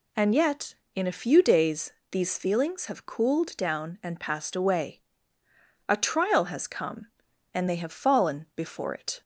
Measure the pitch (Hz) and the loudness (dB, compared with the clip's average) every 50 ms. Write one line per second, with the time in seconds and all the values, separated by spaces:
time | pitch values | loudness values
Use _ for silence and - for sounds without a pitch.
0 | _ _ _ 220 208 208 214 285 339 302 285 294 - - - _ _ _ _ 190 | _ _ _ 2 2 4 4 4 4 2 0 -4 -8 -14 -14 _ _ _ _ -4
1 | 185 180 175 - - 233 277 349 359 - 190 165 160 160 156 156 - - _ _ | -2 -2 -4 -4 2 6 6 6 8 8 6 6 4 2 -2 -4 -8 -12 _ _
2 | _ _ - 190 180 180 - - - 185 202 233 277 330 370 - - - 180 - | _ _ -2 -2 -2 -2 -4 -4 -2 0 2 2 0 0 -2 -8 -10 -10 -10 -12
3 | _ - - - 226 254 285 311 339 330 - - 190 170 156 151 156 160 175 - | _ -12 -2 0 2 2 2 2 0 -2 -4 -4 -2 -2 -2 -2 -4 -8 -10 -10
4 | - 175 170 165 - - 151 151 - - - 185 185 190 185 170 147 - - _ | -8 -8 -8 -6 -4 -6 -6 -6 -6 -6 -4 0 2 2 2 2 0 -4 -8 _
5 | _ _ _ _ _ _ _ _ _ _ _ _ _ _ _ _ _ - 208 214 | _ _ _ _ _ _ _ _ _ _ _ _ _ _ _ _ _ -2 0 0
6 | - - - 311 349 415 403 226 202 185 170 135 - - - - 165 135 - - | 0 -2 0 0 2 4 4 2 2 0 -6 -8 -10 -10 -8 -8 -8 -8 -8 -12
7 | 214 _ _ _ _ _ _ _ _ _ _ 185 180 180 175 170 175 165 - - | -16 _ _ _ _ _ _ _ _ _ _ -4 -2 -2 -2 -4 -6 -10 -10 -2
8 | - 269 277 247 190 160 143 147 160 _ _ - 165 - - - - 143 135 - | 2 4 4 4 4 2 0 -4 -10 _ _ -8 -8 -6 -6 -6 -6 -6 -6 -6
9 | _ - - - _ | _ -10 -10 -8 _